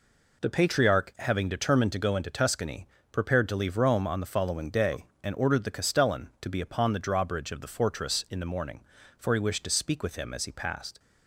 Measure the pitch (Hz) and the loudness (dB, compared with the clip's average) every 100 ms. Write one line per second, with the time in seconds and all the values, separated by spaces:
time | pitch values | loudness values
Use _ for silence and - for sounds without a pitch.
0 | _ _ _ _ 127 - 175 - 113 98 | _ _ _ _ -2 2 2 6 6 6
1 | - - - 101 95 110 - 135 110 95 | 2 -8 0 0 0 -2 2 4 4 2
2 | 104 98 - - 131 - 80 62 - _ | 0 0 -4 -2 -2 0 -6 -8 -14 _
3 | _ - 113 127 107 101 98 98 131 110 | _ -4 2 2 4 0 0 2 4 4
4 | 95 92 90 104 92 82 78 110 101 67 | 2 -2 -2 -2 0 -2 -2 0 0 0
5 | - _ 101 - 135 135 104 - - - | -10 _ -8 0 2 2 0 -4 0 2
6 | 131 71 - _ 92 95 82 - 117 101 | 2 0 -8 _ -6 -4 -4 0 2 2
7 | - 95 90 85 73 76 67 - 110 - | 0 0 0 -4 -6 -10 -12 -2 -2 0
8 | 71 - - 95 85 90 73 55 _ - | -4 -4 -4 -6 -4 -4 -6 -10 _ -20
9 | - _ - 113 104 - - - - 110 | -20 _ -2 0 0 -2 -2 -4 -2 -4
10 | 90 - 62 62 - - 85 - - - | -4 -6 -8 -8 -8 -6 -8 -8 -14 -18
11 | _ _ | _ _